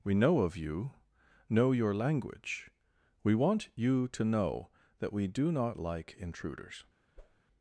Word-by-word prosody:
We 100 -1 +1
know 155 - +6
of 85 -2 +1
you, 80 - -5 0.6
know 120 +4 +5
your 110 -5 +3
language. 130 +5 -2 0.5
We 105 - +4
want 200 - +3
you 125 +2 +2
to 115 - -3
know 110 -1 0 0.3
that - - -4
we 100 -1 -1
do 135 - +1
not 120 -6 -1
like 85 0 -6
intruders. 85 -5 -10
110 Hz, 140 wpm, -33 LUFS, 100-130 Hz, 0.6 s, know